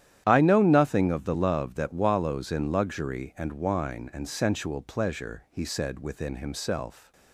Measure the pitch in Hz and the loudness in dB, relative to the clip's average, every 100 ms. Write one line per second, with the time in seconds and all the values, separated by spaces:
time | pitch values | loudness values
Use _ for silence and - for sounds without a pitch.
0 | _ _ - 127 160 208 196 147 147 104 | _ _ 4 6 8 6 8 6 6 4
1 | 92 82 67 82 92 80 65 64 76 85 | 2 2 0 0 2 0 -2 -4 -6 0
2 | 104 104 82 71 65 80 73 90 101 82 | 2 2 0 -4 -4 -2 0 0 -2 -4
3 | 71 64 67 - 78 71 90 95 71 58 | -6 -6 -10 -8 -8 -4 -2 -2 -4 -8
4 | 64 73 71 - 110 104 80 71 - - | -10 -10 -10 -2 0 0 -2 -6 -6 -4
5 | 104 80 57 57 _ - 78 - 71 64 | -2 -4 -10 -12 _ -8 -6 -4 -4 -4
6 | 73 71 76 64 71 71 - 85 60 - | -10 -6 -6 -6 -8 -6 -4 -4 -6 -14
7 | _ _ _ | _ _ _